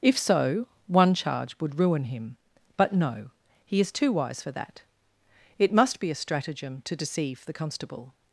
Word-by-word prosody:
If 265 -1 +6
so, 200 - +2 0.2
one 185 0 +7
charge 180 - -3
would 155 -3 -5
ruin 170 -6 +3
him. 120 -1 -9 0.4
But 195 +1 +4
no; 135 - -1 0.3
he 200 -1 -1
is 200 -1 +2
too 290 -2 +2
wise - - -2
for - - -8
that. - - -10 0.8
It 200 0 +4
must 245 +4 +5
be 185 - -3
a 155 - -3
stratagem 140 -2 -5
to 175 - -5
deceive 150 -5 -5
the 160 - -9
Constable." 145 -5 -9
160 Hz, 175 wpm, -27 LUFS, 135-195 Hz, 0.8 s, one